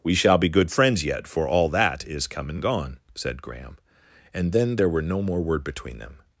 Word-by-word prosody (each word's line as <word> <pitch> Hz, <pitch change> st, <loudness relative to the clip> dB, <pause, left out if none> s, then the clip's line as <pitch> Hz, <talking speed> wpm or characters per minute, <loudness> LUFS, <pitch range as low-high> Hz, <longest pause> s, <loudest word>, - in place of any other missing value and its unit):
"We 85 Hz, +2 st, +1 dB
shall 90 Hz, 0 st, +6 dB
be 90 Hz, +1 st, +2 dB
good 90 Hz, 0 st, +3 dB
friends 130 Hz, -, +4 dB
yet, 75 Hz, -, -4 dB
for 80 Hz, -, -2 dB
all 85 Hz, -2 st, +3 dB
that -, -, +1 dB
is 75 Hz, -3 st, -3 dB
come 75 Hz, 0 st, -9 dB
and 75 Hz, -, -8 dB
gone," 65 Hz, -1 st, -3 dB, 0.2 s
said -, -, -6 dB
Graham; 65 Hz, +4 st, -15 dB, 0.6 s
and 90 Hz, -2 st, -2 dB
then 120 Hz, +4 st, +1 dB
there 95 Hz, -3 st, +3 dB
were 80 Hz, -1 st, -1 dB
no 95 Hz, +5 st, -3 dB
more 90 Hz, -3 st, -2 dB
word 80 Hz, -3 st, -2 dB
between -, -, -10 dB
them. -, -, -18 dB
85 Hz, 225 wpm, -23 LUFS, 75-95 Hz, 0.6 s, shall